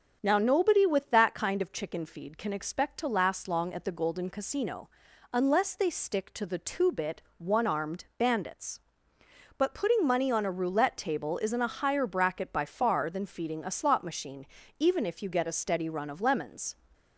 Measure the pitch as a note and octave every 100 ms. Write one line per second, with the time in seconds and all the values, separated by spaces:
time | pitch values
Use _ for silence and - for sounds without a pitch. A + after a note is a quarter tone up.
0 | _ _ G3+ G#3 A3+ D4 G4 G#4 G4 D4
1 | - A3+ A3+ - G3+ G3 F#3 - F#3+ E3+
2 | D#3+ - C#3 D#3 G#3+ G3+ - - C#4+ -
3 | D#4 G3+ F#3 F#3+ - E3+ F3 F3 F#3+ E3
4 | E3 E3 F3+ G#3 - C#4 G#3 G#2 - _
5 | _ - - B3 C4+ D#4 G4 - F#4+ -
6 | - G3 - - F#3 F3+ - - F4+ A3
7 | D3+ E3 _ _ F3 G#3+ A3+ D3+ D#3 F3
8 | - _ B3 A#3 D#3+ - - - _ _
9 | _ _ _ - - _ C4+ - G#4 A#4
10 | D4 B3 C4+ A3+ G3+ F3+ F3+ F#3+ A#3+ -
11 | - D3+ D3+ F3+ G#3+ A#3+ A#3+ - C#4 C#4+
12 | A#3+ F#3 F#3 - F#3 D#3 D3 - A#3+ E3
13 | E3 F#3 G3 - D#3+ D#3 D3+ - D4 B3+
14 | E3+ - C#3+ C3+ - - - _ E4 F#4
15 | F#3+ - G3 E3+ E3 - - E3 D#3+ D#3
16 | D3 D3+ A#3 C4 A#2 D2 - - _ _
17 | _